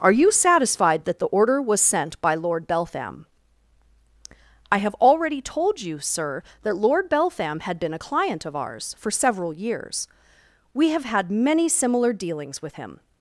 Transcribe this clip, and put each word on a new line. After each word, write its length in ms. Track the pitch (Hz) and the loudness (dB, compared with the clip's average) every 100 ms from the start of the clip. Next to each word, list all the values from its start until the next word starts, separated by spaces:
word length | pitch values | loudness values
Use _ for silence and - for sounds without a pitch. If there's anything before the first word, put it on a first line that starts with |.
"Are 100 | 185 | 6
you 200 | 220 370 | 6 6
satisfied 720 | - 359 339 254 - 180 160 | 6 4 4 2 2 2 2
that 140 | 156 170 | -2 -4
the 80 | - | 0
order 340 | 190 214 269 | 2 4 2
was 180 | 254 202 | 0 2
sent 400 | - 185 151 - | 2 2 -4 -2
by 120 | 165 | -2
Lord 320 | 160 170 165 | 0 -2 -4
Beltham?" 640 | 165 170 170 143 113 65 - _ _ _ _ _ _ _ _ _ - - _ _ _ | -2 -2 -2 -6 -8 -12 -20 _ _ _ _ _ _ _ _ _ -20 -20 _ _ _
"I 80 | 202 | -2
have 160 | 208 | -2
already 480 | - 247 320 320 285 | 4 4 6 0 -4
told 360 | - 302 370 392 | -6 -2 -2 -2
you, 200 | 180 151 | -8 -8
sir, 420 | - - 151 135 - - | -6 -4 -4 -6 -12 -8
that 120 | 214 | -6
Lord 320 | 196 214 320 381 | 0 2 2 2
Beltham 520 | 302 349 - 160 156 | 0 0 -2 -6 -4
had 200 | - 175 | -6 -4
been 140 | 165 | -4
a 60 | 160 | -6
client 480 | - 294 269 160 | -4 -2 -2 -4
of 100 | 160 | -6
ours 400 | 143 117 113 - - | -6 -8 -8 -12 -8
for 140 | - | -6
several 420 | - 262 196 170 | 0 0 0 -6
years; 540 | 156 220 180 - - - _ _ _ _ _ _ | -6 -6 -6 -8 -10 -12 _ _ _ _ _ _
we 180 | 247 320 | 0 2
have 120 | 320 | 2
had 260 | 247 214 175 | 0 -2 0
many 380 | 208 262 320 330 | 0 2 2 2
similar 460 | - 247 247 240 | 0 2 2 0
dealings 480 | 202 175 156 139 139 | 0 -6 -6 -8 -10
with 160 | 147 | -12
him. 260 | - 107 65 _ _ | -12 -14 -16 _ _